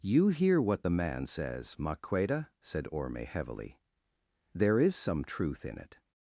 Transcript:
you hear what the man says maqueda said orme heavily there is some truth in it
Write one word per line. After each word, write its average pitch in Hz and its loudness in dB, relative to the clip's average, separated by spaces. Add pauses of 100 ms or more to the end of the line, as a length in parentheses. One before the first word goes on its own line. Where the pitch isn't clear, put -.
you 143 4
hear 180 4
what 104 0
the 90 2
man 76 0
says 64 -6
maqueda 95 -2 (100)
said - -6
orme 64 -4
heavily 57 -8 (720)
there 104 4
is 180 4
some 76 -2
truth - -4
in 57 -8
it - -18 (240)